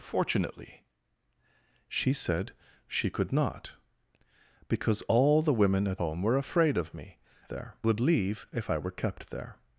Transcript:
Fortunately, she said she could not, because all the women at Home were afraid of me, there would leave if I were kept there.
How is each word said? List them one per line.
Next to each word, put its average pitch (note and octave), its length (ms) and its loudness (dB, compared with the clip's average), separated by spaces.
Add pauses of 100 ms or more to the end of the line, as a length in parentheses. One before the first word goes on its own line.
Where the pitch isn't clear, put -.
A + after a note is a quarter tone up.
Fortunately, - 800 -2 (1040)
she - 240 0
said F2+ 420 -2 (340)
she - 240 -2
could F#2+ 200 -2
not, C3+ 420 -2 (920)
because A2 420 0
all C#3+ 320 4
the D#3+ 120 2
women G2 360 4
at F#2 100 -4
Home E2 240 -2
were A2+ 160 2
afraid D3 400 2
of E2 160 -2
me, D#2 240 -14 (320)
there - 360 -8
would A2 160 2
leave A2 500 0
if - 180 -4
I E2 80 0
were F2+ 140 -4
kept - 400 -6
there. - 280 -10 (200)